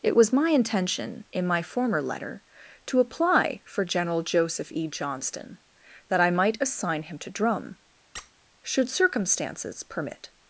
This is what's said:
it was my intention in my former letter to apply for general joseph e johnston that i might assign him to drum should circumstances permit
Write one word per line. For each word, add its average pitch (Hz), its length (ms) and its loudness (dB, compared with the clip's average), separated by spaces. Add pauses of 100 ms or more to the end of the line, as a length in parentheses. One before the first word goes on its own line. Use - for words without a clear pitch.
it - 140 2
was 226 180 8
my 294 160 4
intention 220 800 0
in 180 140 -2
my 175 160 0
former 175 400 -2
letter - 420 -6 (440)
to 254 120 4
apply 277 640 2
for - 200 -2
general 170 380 0
joseph 165 480 0
e 160 160 -4
johnston 143 720 -8 (500)
that 180 120 4
i 175 100 6
might 196 280 2
assign 165 440 -2
him 160 160 -12
to - 100 -10
drum 202 480 -2 (840)
should 262 260 0
circumstances - 920 0
permit - 480 -8 (200)